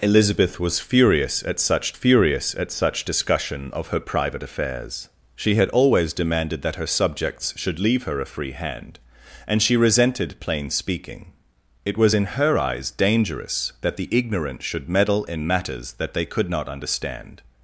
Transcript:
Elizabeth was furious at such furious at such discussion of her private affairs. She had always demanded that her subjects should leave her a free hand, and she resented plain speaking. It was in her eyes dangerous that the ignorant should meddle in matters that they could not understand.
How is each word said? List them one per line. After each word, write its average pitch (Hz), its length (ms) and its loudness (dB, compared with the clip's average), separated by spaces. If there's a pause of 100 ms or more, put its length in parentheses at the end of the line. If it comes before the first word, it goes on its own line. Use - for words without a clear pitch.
Elizabeth 104 560 4
was 87 200 -2
furious 95 640 2
at - 160 -4
such - 340 -2
furious 98 640 2
at 87 160 -6
such - 340 -2
discussion 76 720 -2
of 82 140 -6
her 85 120 -2
private 71 420 -2
affairs. 65 680 -8 (260)
She 107 200 0
had - 140 6
always 117 440 4
demanded 80 480 0
that 80 140 -4
her 82 100 -6
subjects - 720 -2
should 85 200 -4
leave 120 260 2
her 69 180 -2
a 67 40 -4
free 67 260 -8
hand, 64 460 -10 (480)
and 107 160 2
she 123 140 2
resented 117 640 2
plain 73 300 -4
speaking. 82 560 -6 (580)
It 101 140 -2
was 107 180 6
in 101 120 2
her 143 300 0
eyes 65 360 -2
dangerous 95 880 0
that 87 160 -2
the 92 160 -6
ignorant 104 500 0
should 73 260 -6
meddle 101 360 2
in 80 240 -4
matters 78 460 -4
that 80 200 -6
they 85 120 0
could 101 220 -2
not 80 200 -4
understand. 69 760 -8 (220)